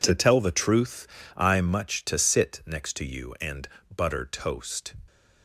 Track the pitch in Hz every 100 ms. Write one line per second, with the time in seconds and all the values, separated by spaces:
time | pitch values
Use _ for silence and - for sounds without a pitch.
0 | - 90 120 127 98 - - 113 123 -
1 | - - - - 92 95 87 98 104 -
2 | - - - - - - - 78 - -
3 | 69 64 60 - 80 69 - - _ 95
4 | 85 69 64 - - 62 - - - -
5 | - _ _ _